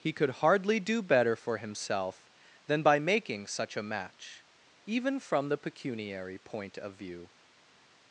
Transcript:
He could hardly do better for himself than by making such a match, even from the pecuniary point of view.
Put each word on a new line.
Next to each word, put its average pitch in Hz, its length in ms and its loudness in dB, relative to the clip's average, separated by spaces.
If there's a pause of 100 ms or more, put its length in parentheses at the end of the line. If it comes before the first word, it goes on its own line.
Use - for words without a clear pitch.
He 156 120 -2
could 131 280 0
hardly 196 380 4
do 220 240 0
better 123 320 6
for 113 220 -4
himself 104 680 -4 (380)
than 151 160 2
by 147 160 8
making 147 480 -2
such - 320 -6
a 110 60 -4
match, 104 600 -10 (440)
even 254 320 -2
from 143 300 -2
the 143 100 0
pecuniary 101 800 -8
point 101 400 -10
of 101 160 -10
view. 87 360 -12 (800)